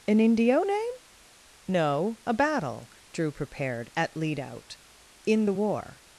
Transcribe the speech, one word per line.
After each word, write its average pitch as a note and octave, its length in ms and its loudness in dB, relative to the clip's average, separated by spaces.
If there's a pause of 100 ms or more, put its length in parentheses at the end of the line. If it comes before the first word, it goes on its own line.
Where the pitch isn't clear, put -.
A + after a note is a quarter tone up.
"An A3 120 6
Indio A#3 440 4
name?" G#4+ 300 -2 (760)
"No, F3 580 0
a A#3+ 80 0
battle." G3+ 560 -2 (220)
Drew D#3 200 -2
prepared B2+ 640 -6
at E3 200 -2
lead D#3 240 -4
out. B2 380 -14 (480)
"In A3 200 2
the G3+ 100 2
war." F#3+ 520 -4 (160)